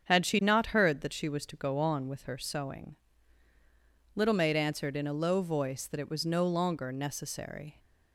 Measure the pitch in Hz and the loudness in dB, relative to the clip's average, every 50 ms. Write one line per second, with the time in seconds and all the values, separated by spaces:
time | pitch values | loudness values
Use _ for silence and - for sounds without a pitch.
0 | _ - 180 180 175 - - 202 196 208 214 226 226 - - 220 196 165 147 131 | _ 6 4 4 4 4 2 4 4 6 4 4 4 2 4 4 6 6 4 0
1 | - 147 - - - 156 143 143 - - - - - 139 135 143 156 160 156 139 | -4 -8 -6 -4 -4 -4 -4 -4 -6 -8 -10 -4 -2 -2 0 2 2 2 0 0
2 | 131 131 139 131 - - 123 120 - - - 151 139 135 - - - - 151 _ | -2 -6 -8 -8 -8 -10 -8 -8 -8 -6 -6 -6 -6 -6 -10 -10 -12 -16 -16 _
3 | _ _ _ _ _ _ - _ _ _ _ _ _ _ _ _ _ _ _ _ | _ _ _ _ _ _ -20 _ _ _ _ _ _ _ _ _ _ _ _ _
4 | _ _ _ 196 214 226 220 185 165 156 151 156 151 151 147 - - 143 135 143 | _ _ _ 2 2 4 4 4 4 4 4 2 2 0 -2 -2 -4 -4 -2 -2
5 | 143 147 147 147 160 170 185 196 185 165 160 147 139 131 135 127 - - - 147 | -4 -2 -2 0 0 2 2 0 0 0 0 0 0 -2 -4 -8 -8 -8 -6 -6
6 | 139 - 156 147 160 165 165 170 180 180 175 170 180 180 170 143 131 127 131 135 | -6 -4 -4 -2 -2 0 2 2 2 2 2 2 2 0 0 -2 -4 -6 -4 -4
7 | 143 143 - - - - - - - 50 - 50 - 151 - - _ _ _ _ | -4 -4 -4 -6 -8 -8 -8 -8 -10 -10 -10 -12 -12 -14 -16 -20 _ _ _ _
8 | _ _ | _ _